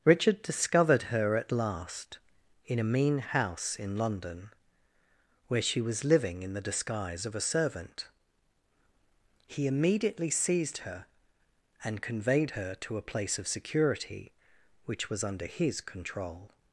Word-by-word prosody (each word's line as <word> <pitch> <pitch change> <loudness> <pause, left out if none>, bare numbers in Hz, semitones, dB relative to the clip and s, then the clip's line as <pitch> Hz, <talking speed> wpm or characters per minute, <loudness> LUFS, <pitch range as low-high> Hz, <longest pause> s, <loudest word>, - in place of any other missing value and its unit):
Richard 185 +7 +7
discovered 160 - +5
her 110 -2 +1
at 115 - -2
last 105 -8 -3 0.5
in 125 - -1
a - - +1
mean 140 +6 +3
house 125 -11 -1
in 100 0 -6
London, 95 -4 -4 1.0
where 120 -2 +1
she 115 - +2
was 115 0 -2
living 140 - +4
in 95 +1 -7
the 100 +1 -6
disguise 100 -4 -3
of 110 -2 -6
a 105 - -4
servant. 145 - -1 1.4
He 145 -1 -2
immediately 165 +4 +2
seized 170 -1 +2
her, - - -11 0.8
and 110 -2 -5
conveyed 130 +6 +1
her 95 -5 -6
to 110 +2 -7
a 105 - -6
place 105 -2 -2
of 100 - -9
security 155 -3 -1 0.5
which - - -4
was 110 0 -2
under 95 -4 -5
his 160 - -1
control. 90 0 -9
115 Hz, 135 wpm, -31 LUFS, 100-145 Hz, 1.4 s, Richard